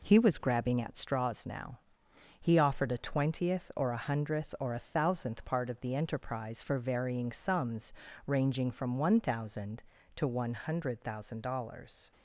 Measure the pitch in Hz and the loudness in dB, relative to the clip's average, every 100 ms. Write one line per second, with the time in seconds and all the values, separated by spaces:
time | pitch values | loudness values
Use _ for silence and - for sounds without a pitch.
0 | - 214 233 - 135 120 120 123 117 - | 8 8 8 4 0 2 2 0 -2 -8
1 | - 131 123 113 - - - - _ _ | -2 0 0 -2 -8 -8 -10 -14 _ _
2 | _ - - - - 165 143 - 131 120 | _ -20 -20 -4 4 6 6 4 0 -2
3 | - 151 147 - 175 180 - - 127 120 | 0 2 2 2 0 0 -4 -2 0 0
4 | - 143 147 151 151 - 131 120 - 156 | 0 0 0 -2 -4 -6 -4 -4 -2 2
5 | 160 180 120 113 - 127 123 120 123 131 | 2 0 -4 -6 -2 -2 -2 -4 -2 -2
6 | 160 151 - 113 110 113 - 139 120 123 | -2 -4 -4 -6 -6 -8 -2 -2 0 0
7 | 127 123 120 - - 185 123 113 - - | 0 -2 -2 -4 -2 0 0 -4 -8 -12
8 | - - - 139 135 131 127 - 123 127 | -18 -14 0 2 2 2 0 0 -2 0
9 | 156 226 147 113 110 - 101 110 - - | 4 4 2 -2 -4 -6 -6 -8 -14 -20
10 | - - 143 123 120 117 - 165 143 117 | -18 -2 -2 0 -2 -4 -4 -2 -2 -4
11 | - 107 104 113 123 131 113 - - - | -6 -8 -8 -8 -4 -4 -6 -10 -16 -18
12 | - _ | -20 _